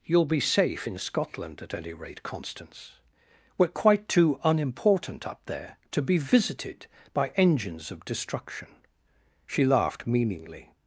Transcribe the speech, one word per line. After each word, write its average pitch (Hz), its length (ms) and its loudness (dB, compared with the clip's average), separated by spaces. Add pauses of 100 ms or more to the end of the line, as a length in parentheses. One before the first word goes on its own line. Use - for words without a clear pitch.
"You'll 165 220 2
be 151 140 0
safe 131 500 0
in 95 120 -6
Scotland 85 640 -6
at 90 140 -8
any 82 180 -8
rate, 78 300 -14
Constance. - 720 -14 (640)
We're 180 100 4
quite 208 400 2
too 165 360 4
unimportant 160 840 2
up - 180 -10
there 76 320 -8 (140)
to 147 100 0
be 165 160 0
visited - 680 0 (260)
by 139 220 -2
engines 107 540 2
of 85 160 -12
destruction" - 640 -8 (760)
she - 180 0
laughed 120 420 2
meaningly. 90 680 -2 (140)